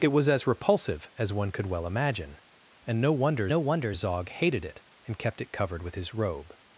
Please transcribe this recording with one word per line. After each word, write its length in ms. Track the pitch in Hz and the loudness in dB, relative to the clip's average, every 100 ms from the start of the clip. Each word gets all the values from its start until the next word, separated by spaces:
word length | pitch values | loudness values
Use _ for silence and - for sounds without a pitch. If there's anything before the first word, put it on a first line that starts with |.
It 100 | 151 | 4
was 160 | 143 143 | 4 4
as 200 | 139 - | 4 2
repulsive 640 | 117 - 202 - 80 - - | 2 4 4 2 -4 -8 -4
as 120 | 107 | -2
one 200 | 101 101 | 0 -2
could 160 | - 98 | -2 -2
well 180 | 87 | -2
imagine, 520 | 85 104 143 110 71 73 - - - - - | -2 0 0 -2 -8 -14 -20 -20 -20 -14 -4
and 120 | 113 | 2
no 140 | 135 | 2
wonder 380 | 147 139 143 98 | 4 2 2 2
no 140 | 160 | 2
wonder 360 | 139 165 117 | 2 0 0
Zog 340 | 92 101 87 90 | -2 -2 -2 -4
hated 340 | - 143 113 | 0 0 0
it 200 | 78 - - - - | -6 -14 -20 -18 -10
and 100 | 110 | -4
kept 240 | 117 - | -4 -4
it 120 | 113 | -10
covered 300 | - 98 85 | -4 -4 -4
with 140 | 85 | -8
his 180 | 95 87 | -8 -8
robe. 400 | 110 104 76 78 - - | -2 -2 -4 -10 -20 -20